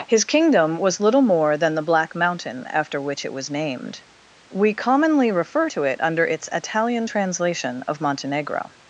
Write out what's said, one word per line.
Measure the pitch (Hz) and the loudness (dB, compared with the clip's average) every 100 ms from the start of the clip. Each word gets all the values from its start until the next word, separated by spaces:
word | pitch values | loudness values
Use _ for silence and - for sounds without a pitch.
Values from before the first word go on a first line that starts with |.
| - | 2
His | 226 | 0
kingdom | - 294 330 214 156 165 | 2 2 4 4 4 2
was | 190 175 | 0 2
little | 208 269 | 2 4
more | 254 170 151 151 | 4 4 2 2
than | 165 | 0
the | 156 | 0
black | 156 160 160 | 2 2 2
mountain | 170 175 175 135 123 - | -2 -2 -2 -8 -10 -4
after | 156 151 147 | -4 -2 -6
which | 139 139 | -6 -6
it | - | -8
was | 135 131 | -8 -6
named: | 147 156 127 - - - _ _ - - | -4 -4 -6 -10 -14 -20 _ _ -20 -10
we | 190 208 | 0 2
commonly | 214 240 269 320 294 240 | 2 2 4 4 4 2
refer | 185 165 294 320 | 2 0 -2 -2
to | 180 | 0
it | 139 127 | -2 0
under | 160 165 | 0 0
its | 165 - - | 0 -2 -4
Italian | 170 - 214 233 233 226 | -6 -4 -2 0 -2 -2
translation | 208 190 175 175 170 127 123 - | -2 -2 -2 -2 -2 -6 -6 -6
of | 151 | -2
Montenegro. | 147 139 135 143 147 - - - | -2 -2 -4 -4 -4 -6 -8 -16